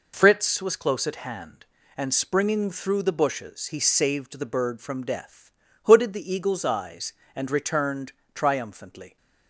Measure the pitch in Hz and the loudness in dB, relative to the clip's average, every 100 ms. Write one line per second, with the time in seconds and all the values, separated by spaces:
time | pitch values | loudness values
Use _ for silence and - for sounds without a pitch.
0 | _ - 196 202 - - 185 - 147 127 | _ 6 6 6 0 -4 -6 -2 -2 0
1 | 156 - 131 107 80 - - _ _ - | -4 -6 -10 -10 -12 -18 -20 _ _ -8
2 | 135 - - 185 202 214 202 - 190 202 | -4 -2 0 0 2 0 -2 -4 -4 0
3 | 185 156 143 - 90 - - 151 - - | 0 2 0 0 -12 -12 -10 -2 0 2
4 | 143 143 131 135 127 127 123 117 - 131 | 0 0 -8 -10 -4 -2 -2 -4 -8 -8
5 | 123 107 - - - _ _ _ - 220 | -4 -6 -8 -20 -20 _ _ _ 8 8
6 | 233 196 175 190 196 190 143 107 90 - | 8 -6 -6 -2 -2 -2 -2 -2 -6 -12
7 | - _ _ - 135 143 - 156 143 139 | -14 _ _ -10 -2 -2 0 -2 -2 -4
8 | 131 _ _ - 147 139 113 - 95 - | -10 _ _ -2 0 0 -6 -14 -18 -18
9 | 90 _ _ _ | -20 _ _ _